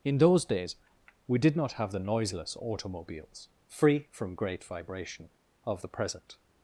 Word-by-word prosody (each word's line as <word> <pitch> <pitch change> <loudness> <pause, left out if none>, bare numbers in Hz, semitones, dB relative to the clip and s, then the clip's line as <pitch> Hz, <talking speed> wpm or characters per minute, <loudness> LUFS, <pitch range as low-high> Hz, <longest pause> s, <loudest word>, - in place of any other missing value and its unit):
In 140 0 +2
those 170 +4 +8
days 90 -3 -2 0.5
we 125 0 +3
did 160 +3 +6
not 150 -7 0
have 105 -3 -3
the 100 - -3
noiseless 105 -2 -2
automobiles, 95 -8 -8 0.2
free 145 -1 +4
from 90 - -7
great 95 -3 -4
vibration, 95 -2 -9 0.4
of - - -3
the - - -10
present. - - -6
105 Hz, 155 wpm, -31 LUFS, 90-140 Hz, 0.5 s, those